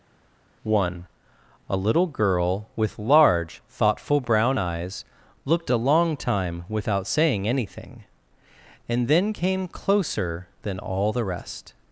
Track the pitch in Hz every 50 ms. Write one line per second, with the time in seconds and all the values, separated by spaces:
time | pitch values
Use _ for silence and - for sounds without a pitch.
0 | _ _ _ _ _ _ _ _ _ _ _ _ _ 110 107 104 95 87 87 87
1 | 90 - _ _ _ _ _ _ _ _ - _ _ - 98 95 95 104 120 165
2 | 185 170 139 - 107 98 92 87 87 90 92 104 110 _ _ 113 110 104 - -
3 | 104 113 143 156 156 117 90 85 85 85 - - _ _ - - 117 104 107 -
4 | - - 147 147 123 - 113 107 110 123 135 117 92 87 85 82 87 95 - -
5 | - _ _ _ _ _ _ _ _ 131 165 170 - - 131 113 117 131 147 165
6 | 175 170 156 - - 127 110 98 92 87 85 87 87 92 107 107 - 113 101 98
7 | 95 - - 151 160 160 117 98 98 107 127 139 110 - - - - 85 87 -
8 | 107 _ _ _ _ _ _ _ _ _ - - - - - _ _ - 120 123
9 | 120 117 147 175 196 214 208 - 165 190 190 190 190 175 - - - - 202 208
10 | 180 - - 110 95 85 82 87 90 _ _ _ - 104 95 95 - 95 95 95
11 | 101 107 107 123 110 95 90 87 - - - - - - _ _ _ _